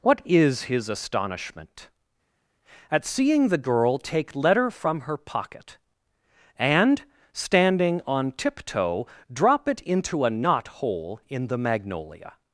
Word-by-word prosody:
What 275 +4 +4
is 150 -9 +4
his 125 -4 -3
astonishment, 95 -3 -6 1.0
at 155 0 +1
seeing 275 0 +3
the 175 - +2
girl 125 -1 +1
take 155 -3 -4
letter 195 - +3
from 160 -6 -3
her 150 +3 -6
pocket, 150 - -9 0.8
and, 185 - +4 0.3
standing 180 -2 +3
on 135 0 -1
tiptoe, 285 - -3 0.3
drop 285 0 +3
it 280 - -1
into 180 -5 -1
a 120 - +3
knot 110 +2 0
hole 95 +7 -6
in 130 -2 -6
the 125 -1 -3
magnolia! 100 -10 -5
145 Hz, 125 wpm, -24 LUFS, 120-185 Hz, 1.0 s, What